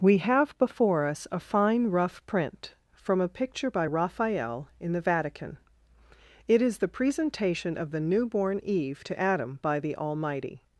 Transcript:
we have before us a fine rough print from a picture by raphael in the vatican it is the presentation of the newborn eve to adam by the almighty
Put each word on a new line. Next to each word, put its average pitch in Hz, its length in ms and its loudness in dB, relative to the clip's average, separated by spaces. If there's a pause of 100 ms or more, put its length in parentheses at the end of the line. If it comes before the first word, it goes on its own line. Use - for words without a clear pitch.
we 196 160 8
have 254 400 2
before 202 480 2
us 151 260 -6
a 180 80 -4
fine 220 520 2
rough 175 340 0
print - 480 -4 (180)
from 185 300 -2
a 180 80 0
picture 254 400 -4
by 180 160 0
raphael 160 880 -2 (100)
in 170 140 -4
the 175 80 -2
vatican 160 560 -2 (880)
it 226 160 6
is 240 160 0
the 196 80 0
presentation 220 920 -2
of 156 140 -6
the 156 100 -4
newborn 196 640 0
eve 147 420 -2
to - 140 -8
adam 147 440 -2
by 147 180 0
the 147 160 -4
almighty 151 640 -4 (180)